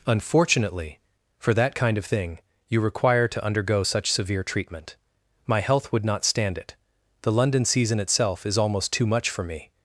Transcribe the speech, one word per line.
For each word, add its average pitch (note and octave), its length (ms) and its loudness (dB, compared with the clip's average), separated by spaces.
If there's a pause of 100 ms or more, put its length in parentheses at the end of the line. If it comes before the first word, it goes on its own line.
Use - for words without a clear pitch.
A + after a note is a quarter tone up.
"Unfortunately, G#2 920 0 (380)
for - 160 2
that A#2+ 220 2
kind A2+ 240 0
of G2+ 80 -4
thing F2 360 -4 (300)
you A2+ 100 2
require A#2+ 480 2
to - 160 -6
undergo G#2 400 0
such - 300 -2
severe F#2+ 320 -2
treatment; E2+ 520 -8 (500)
my A2 160 0
health C3+ 280 0
would A2 140 0
not G#2 220 -2
stand G2+ 320 -2
it; - 180 -14 (460)
the A2+ 100 0
London B2+ 320 4
season A2+ 340 0
itself G2+ 480 -2
is G#2 120 0
almost G#2+ 340 0
too A#2+ 140 0
much A2+ 240 0
for - 140 -6
me. E2 260 -10 (140)